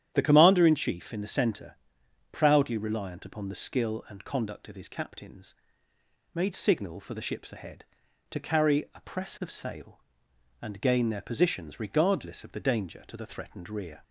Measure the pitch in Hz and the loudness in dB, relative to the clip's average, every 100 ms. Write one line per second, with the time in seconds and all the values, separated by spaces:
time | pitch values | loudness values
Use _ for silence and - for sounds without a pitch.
0 | _ - 135 147 175 185 170 151 - 87 | _ -2 6 10 10 10 6 6 0 -4
1 | - 107 104 - 156 151 82 _ _ _ | -6 -8 -4 0 0 0 -12 _ _ _
2 | _ _ _ - 151 147 139 113 110 110 | _ _ _ 2 4 6 2 -2 -2 -4
3 | 98 90 95 107 98 101 - 127 113 110 | -4 -8 -10 -8 -6 -6 -4 -2 -2 -4
4 | - 98 - 127 107 - - 95 90 - | -10 -16 -4 -4 -4 -8 -14 -14 -10 -8
5 | 156 - 101 76 101 _ _ _ _ _ | -8 -10 -16 -16 -20 _ _ _ _ _
6 | _ _ _ 165 190 - - 175 92 85 | _ _ _ -4 -2 0 2 2 0 -8
7 | - 110 - 113 - - 98 82 - _ | -8 -8 -6 -6 -8 -12 -12 -14 -20 _
8 | _ _ _ 143 - 160 151 143 - - | _ _ _ -8 -2 2 4 2 0 -16
9 | - - 190 - - - - 85 69 - | -10 -8 -8 -8 -8 -8 -8 -10 -14 -20
10 | _ _ _ _ _ _ 110 98 127 127 | _ _ _ _ _ _ -10 -2 2 2
11 | 117 104 - 120 170 - 80 - 107 147 | 2 -2 -4 2 2 0 -10 -8 -2 2
12 | 180 180 85 - - 104 131 117 92 - | 2 0 -4 -12 -10 -4 -2 0 -2 -10
13 | - 104 110 - - 101 87 107 90 76 | -14 -12 -10 -10 -10 -12 -8 -6 -6 -12
14 | _ | _